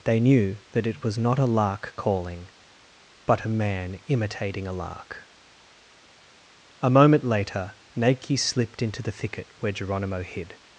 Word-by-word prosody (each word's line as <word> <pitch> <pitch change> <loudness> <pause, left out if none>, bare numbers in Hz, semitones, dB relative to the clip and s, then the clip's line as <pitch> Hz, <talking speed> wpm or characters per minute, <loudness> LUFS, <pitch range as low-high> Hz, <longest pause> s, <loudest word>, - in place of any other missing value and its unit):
They 115 -1 +3
knew 115 -5 +5
that 115 -1 0
it 115 +3 -5
was 115 -2 -2
not 120 +3 +2
a 135 - +4
lark 105 -4 0
calling, 90 -3 -3 0.8
but - - +2
a - - -3
man 95 -4 -3
imitating 105 -6 -3
a 95 - -6
lark. 90 -3 -11 1.5
A 130 - +3
moment 145 +3 +8
later 100 -4 -2 0.2
Naiche 130 +3 +2
slipped 120 0 0
into 110 -3 -3
the - - -5
thicket - - -9
where 100 - -2
Geronimo 95 -1 -4
hid. 95 - -10
105 Hz, 145 wpm, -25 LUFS, 95-120 Hz, 1.5 s, moment